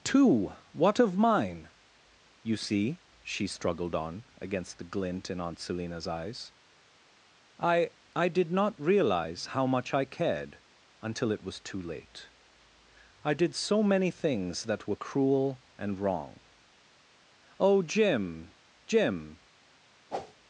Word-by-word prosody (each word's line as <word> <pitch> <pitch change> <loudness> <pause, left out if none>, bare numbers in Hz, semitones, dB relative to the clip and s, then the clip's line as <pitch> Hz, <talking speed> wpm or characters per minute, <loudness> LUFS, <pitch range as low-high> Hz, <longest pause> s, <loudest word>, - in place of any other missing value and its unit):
Two! 270 -1 +6 0.2
What 210 +3 +4
of 215 -7 +5
mine? 105 - +3 0.7
"You 110 -1 -1
see," 110 - -1 0.2
she - - -3
struggled 85 -1 -3
on, 85 +7 -5
against 95 -1 -6
the - - -12
glint 95 +2 -5
in 95 -2 -5
Aunt 85 -2 -7
Selina's 85 -2 -6
eyes. 80 0 -7 1.1
"I 170 -1 +3 0.2
I 170 +2 +3
did 180 -1 +1
not 195 0 +1
realize 90 - +2
how 130 +1 0
much 130 +2 0
I 135 -1 +3
cared, 75 - -3 0.4
until 110 +1 -2
it 105 - -3
was 95 - -8
too 100 - -8
late. 85 -2 -12 0.9
I 150 - +2
did 170 +2 +1
so 210 +1 +3
many 190 -3 +4
things 95 - -2
that - - -3
were - - -1
cruel 135 -1 +1 0.2
and 100 -2 -5
wrong 90 -9 -3 1.2
oh, 195 0 +6
Jim, 105 - +1 0.3
Jim!" 85 - +1
110 Hz, 125 wpm, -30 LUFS, -, 1.2 s, Two